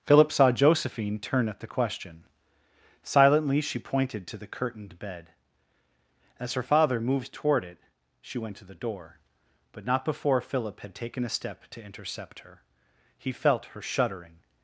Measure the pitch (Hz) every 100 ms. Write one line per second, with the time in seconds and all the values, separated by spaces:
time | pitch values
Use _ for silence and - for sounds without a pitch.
0 | - 147 151 - 131 113 143 165 - -
1 | 104 104 - 131 113 101 113 - 117 -
2 | 90 82 90 _ _ _ _ _ _ _
3 | - 143 139 151 151 143 - 123 - 135
4 | 131 107 90 104 101 - 123 110 101 87
5 | 104 87 82 _ _ _ _ _ _ _
6 | _ _ _ _ 123 131 - 151 151 120
7 | 120 135 120 - 147 139 90 90 _ _
8 | _ _ - 123 110 98 87 80 120 101
9 | 82 - _ _ _ _ _ - 101 131
10 | - - 147 127 - 135 110 - 101 -
11 | 117 - 120 - 113 92 - - 101 98
12 | 98 - 95 - 90 90 _ _ _ _
13 | _ _ 135 123 151 120 - 107 - -
14 | 120 95 85 82 _ _